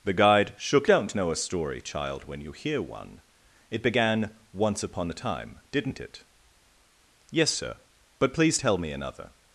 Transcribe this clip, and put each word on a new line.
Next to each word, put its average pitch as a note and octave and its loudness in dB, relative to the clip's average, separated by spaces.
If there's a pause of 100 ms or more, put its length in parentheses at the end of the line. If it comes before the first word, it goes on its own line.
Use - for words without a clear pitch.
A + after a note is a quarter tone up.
The G2 -2
guide G#2 6
shook - 2
don't D#3 4
know F#2 0
a D#2 -2
story, D2 -4
child, C#2 -6
when D2 -12
you D2 -12
hear D3 -6
one. G1+ -14 (500)
It A2+ -6
began, A2 2 (180)
'Once G#2 0
upon F2+ -6
a E2 -6
time,' D#2 -10 (100)
didn't C#3+ -4
it?" - -16 (1040)
"Yes, D3+ 2
sir; - -8 (420)
but C3 2
please D#3+ 2
tell G#2 0
me D#2+ -4
another." C2+ -10 (240)